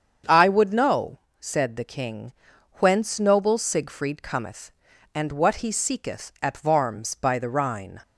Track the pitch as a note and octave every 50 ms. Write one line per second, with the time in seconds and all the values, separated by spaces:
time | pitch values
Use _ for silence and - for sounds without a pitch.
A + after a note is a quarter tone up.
0 | _ _ _ _ _ - D#3+ E3 F3 G3 G3 G#3 G#3+ F#3+ G3+ A#3 C4+ C#4+ F#3 B2
1 | G#2 - C3+ _ _ _ _ _ - - - D#3 C#3 A#2+ A2+ A#2+ A#2 - - D3
2 | B2+ A#2 A2 G#2+ A2 B2 _ _ _ _ _ _ _ _ _ - - F#3 F#3 G#3+
3 | A3 - - - G#3 G3+ G3+ G3+ G3 G#3+ A3 A3+ - - - E3 D3+ - - -
4 | D3 C#3 D3 - - - - C3 A2 F#2 G#2 - - - _ _ _ _ _ _
5 | _ _ _ D3+ D3+ D3 C#3+ C#3+ D#3+ G3 G#3+ - - A3+ G3+ - - - C4+ -
6 | - - - - - - _ _ - C#3 - - - D#3 D#3+ D3+ C3+ A#2 G#2+ G#2
7 | A2 - - _ - C3 B2+ B2 B2 A#2+ A#2+ D3 C#3 C3 A#2 G2+ F#2+ F2+ F2+ F#2
8 | - _ _